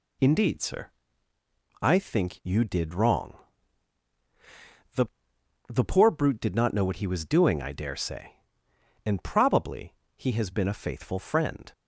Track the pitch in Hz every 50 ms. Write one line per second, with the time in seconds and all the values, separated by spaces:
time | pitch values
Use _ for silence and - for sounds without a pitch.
0 | _ _ _ _ 135 131 156 180 220 143 90 - - - - - - - _ _
1 | _ _ _ _ _ _ _ _ _ _ _ _ _ _ _ _ - 117 160 196
2 | - - - 107 90 90 - - _ 90 92 110 120 104 - 90 82 80 87 90
3 | 110 120 98 69 - - - - - _ _ _ _ _ _ _ _ _ _ _
4 | _ _ _ _ _ _ _ _ _ - - - - - - _ _ _ _ -
5 | 123 - _ _ _ _ _ _ _ _ _ _ _ - 113 127 113 - - 185
6 | 208 226 170 - 147 143 127 110 - 107 87 113 120 117 - 107 98 92 92 92
7 | 104 90 92 85 80 - 147 170 180 131 87 71 65 69 73 69 76 71 69 -
8 | - - 69 55 - - _ _ _ _ _ _ _ _ _ _ _ _ _ _
9 | _ 110 104 95 _ - - 208 247 277 208 120 - 76 69 52 50 - _ _
10 | _ _ _ _ - 131 110 113 110 90 - 110 92 95 101 - - 82 65 -
11 | - - 92 95 - - - 160 160 - - - - - _ _ _